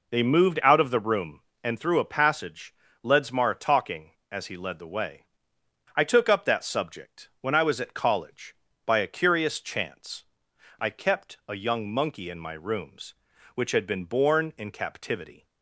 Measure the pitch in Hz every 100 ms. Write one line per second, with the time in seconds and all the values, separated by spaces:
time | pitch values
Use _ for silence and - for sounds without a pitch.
0 | _ 120 120 160 185 156 135 156 139 120
1 | 104 107 82 73 _ _ 120 113 170 165
2 | - - 151 147 90 78 - _ _ _
3 | 117 143 123 127 120 98 - 139 - 82
4 | 78 _ _ 101 - 92 92 82 82 98
5 | 92 71 _ _ _ _ _ _ _ -
6 | 151 240 226 196 - 110 - 113 87 85
7 | - - - _ 131 151 160 123 123 -
8 | 123 101 76 - - _ _ _ - 110
9 | 95 - 180 165 156 - - - 80 64
10 | - - _ _ _ _ - _ 113 -
11 | 190 190 _ - - 104 110 117 104 117
12 | 156 - 87 85 80 80 87 107 73 -
13 | - _ _ _ - - 120 117 98 95
14 | 87 123 143 156 160 - 107 - 92 -
15 | - 110 78 - _ _